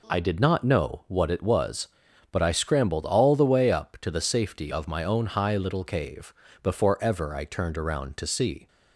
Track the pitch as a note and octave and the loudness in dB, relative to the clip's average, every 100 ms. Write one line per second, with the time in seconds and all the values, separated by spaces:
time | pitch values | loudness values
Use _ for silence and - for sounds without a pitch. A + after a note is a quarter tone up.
0 | - F#2 F#2 E2+ C#3 E3+ B2 B2 D2 - | -2 -2 0 2 2 2 2 2 0 -6
1 | _ F#2 E2 F2 F#2+ G#2+ A1+ - - _ | _ -2 0 0 0 0 0 -6 -10 _
2 | _ _ _ F#2+ E2 E2 - D3 A2 D#2+ | _ _ _ 0 2 0 0 2 2 0
3 | - G#2+ C3+ D3 C#3 B2+ B2+ D#2+ - - | 2 4 6 6 4 4 4 2 -2 -8
4 | - D#2+ - B2 G#2 - D2 C#2+ D#2 D#2+ | -4 -2 0 0 -2 -6 -6 -6 -4 -4
5 | E2 A2+ A2 G#2 G2+ G#2 F#2+ F#2+ F2+ F2 | -2 -2 0 -2 0 0 -2 -4 -4 -6
6 | C#2+ - - _ - - - - G2+ G2 | -6 -12 -18 _ -20 -4 -4 2 2 2
7 | A#2 F#2 D2+ C#2+ D2 - E2+ D#2+ D#2+ D2+ | 0 -2 -4 -6 -8 -4 -4 -2 -4 -4
8 | C2+ C#2 - - A#2+ - - _ _ | -6 -8 -6 -2 -4 -4 -16 _ _